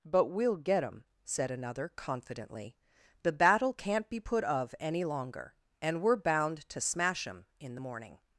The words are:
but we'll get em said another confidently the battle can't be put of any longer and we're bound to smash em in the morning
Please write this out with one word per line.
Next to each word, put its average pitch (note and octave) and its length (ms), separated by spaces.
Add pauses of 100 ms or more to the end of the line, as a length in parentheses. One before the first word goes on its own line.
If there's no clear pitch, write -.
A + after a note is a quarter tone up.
but E3+ 220
we'll G#3 320
get E3 260
em G#2+ 220 (180)
said C3 280
another B2+ 380
confidently A#2 880 (460)
the F3 80
battle G3+ 420
can't G#3+ 360
be A#3 100
put A3 240
of C3 360
any E3 240
longer C3 520 (260)
and E3 200
we're A3 140
bound D#3 540
to D3 120
smash F3 460
em F#2 180 (140)
in B2+ 160
the B2+ 60
morning A2+ 400 (180)